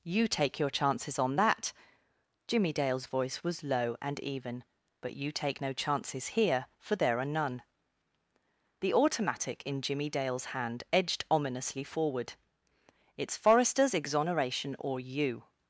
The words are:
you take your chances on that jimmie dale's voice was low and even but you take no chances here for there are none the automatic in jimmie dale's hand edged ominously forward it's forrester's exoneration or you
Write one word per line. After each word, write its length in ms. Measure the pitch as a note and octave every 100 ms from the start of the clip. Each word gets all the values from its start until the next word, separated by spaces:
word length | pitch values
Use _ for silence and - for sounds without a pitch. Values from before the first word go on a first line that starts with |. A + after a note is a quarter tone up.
you 240 | E3+ G3 A3+
take 300 | - C#3+ -
your 140 | C#3+
chances 480 | - C#3 A#2+ - C#3
on 180 | C3 D3
that 380 | A3 - - - - _ _ _ _ _ -
jimmie 240 | A#3 F3+
dale's 340 | D3 C#3 B2+ B2+
voice 380 | C3 C3 -
was 200 | E3+ E3
low 340 | C#3+ B2+ A#2+ A#2
and 180 | C#3+ C#3+
even 420 | C#3 C3+ B2+ B2 - _ _ _
but 120 | -
you 180 | - C#3+
take 300 | D3 D3 -
no 120 | C3+
chances 560 | C3 - C#3+ - C3+ -
here 380 | - G3+ B2+ - _
for 160 | -
there 240 | G#3 C#3 A#2+
are 80 | C#3
none 380 | D#3 C#3+ B2+ - _ _ _ _ _ _ _ _ _ _ _
the 140 | G3
automatic 680 | A#3+ D4 - F3+ A2 - A#2
in 180 | - C#3
jimmie 260 | C3 C#3 D3
dale's 380 | D3 C3+ B2+ -
hand 380 | C3+ A#2+ A#2+ -
edged 320 | F#3 F3 - -
ominously 520 | D#3 C#3+ B2+ - C3+
forward 520 | C3 D#3+ D#3 B2+ A2+ - _ _ _ _ - _ _ -
it's 200 | C#3+ -
forrester's 580 | G#3+ A3+ B3 - C4+
exoneration 840 | F3+ C#3+ D3 D#3+ E3 B2+ - C#3+ C3+
or 220 | C#3 C3
you 460 | B2+ C3+ C#3+ A#2 - _